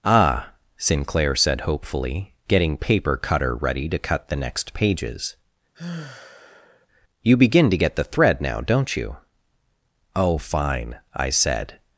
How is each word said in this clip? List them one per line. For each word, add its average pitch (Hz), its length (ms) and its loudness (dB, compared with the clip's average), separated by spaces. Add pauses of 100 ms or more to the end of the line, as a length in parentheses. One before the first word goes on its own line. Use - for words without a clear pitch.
"Ah," 95 500 2 (240)
Sinclair 73 580 0
said 67 260 0
hopefully, 73 720 -4 (140)
getting 85 300 2
paper 76 400 0
cutter 69 360 -2
ready 65 360 -4
to 82 80 -2
cut - 320 -6
the 76 60 -2
next - 360 -6
pages, - 640 -4 (1900)
"you 120 140 6
begin 127 340 6
to 90 80 2
get 80 180 0
the 131 80 -2
thread 98 380 2
now, 58 200 -4
don't 131 340 0
you?" 107 220 -6 (1000)
"Oh, 90 240 2
fine!" 67 640 -4 (120)
I 67 180 -4
said. - 500 -2 (160)